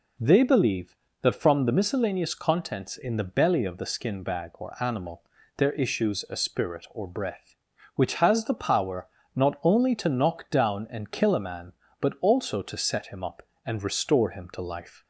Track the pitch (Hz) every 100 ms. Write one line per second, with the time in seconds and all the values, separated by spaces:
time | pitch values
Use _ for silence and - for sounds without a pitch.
0 | _ _ 117 196 131 131 107 92 87 _
1 | _ _ 127 - 160 143 123 139 208 262
2 | 226 190 170 - - 170 - 98 95 -
3 | 127 110 95 131 165 170 95 90 - -
4 | 117 98 92 90 85 - 95 - 123 110
5 | 87 82 _ _ _ - 139 - 127 -
6 | 110 101 - - - - 95 85 - -
7 | 95 92 95 - _ _ _ _ - -
8 | 131 - 175 226 220 226 - 117 95 92
9 | - _ _ - 139 143 165 220 254 226
10 | 170 127 151 165 - 139 113 101 113 113
11 | 104 - 208 151 95 87 90 _ _ _
12 | 139 - 190 254 - 101 - 87 - 107
13 | - 95 90 - _ _ - 110 98 -
14 | - 139 101 104 92 - 90 87 - -